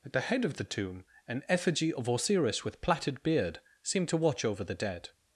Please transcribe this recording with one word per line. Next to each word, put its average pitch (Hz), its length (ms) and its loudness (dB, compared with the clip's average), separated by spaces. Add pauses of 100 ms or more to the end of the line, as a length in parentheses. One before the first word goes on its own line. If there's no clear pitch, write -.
At 135 100 -14
the 131 80 2
head 240 240 0
of 147 100 -2
the - 80 -6
tomb 92 420 -4 (220)
an 123 200 -6
effigy 165 460 2
of 117 140 -4
Osiris 139 580 2
with - 160 -6
plaited 151 400 0
beard 123 400 0 (220)
seemed 185 260 0
to 165 80 2
watch 160 260 2
over 101 200 0
the 92 100 -4
dead. 90 360 -4 (260)